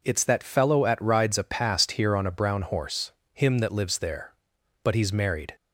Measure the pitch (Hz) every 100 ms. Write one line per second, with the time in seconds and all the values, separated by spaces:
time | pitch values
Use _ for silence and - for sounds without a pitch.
0 | - 117 - 127 - - 135 147 120 113
1 | 107 113 110 104 - - 117 98 - -
2 | 107 101 95 90 104 101 92 87 73 -
3 | - _ _ - 139 127 110 104 95 -
4 | 87 76 - _ _ _ _ _ 120 107
5 | 101 104 101 80 73 - _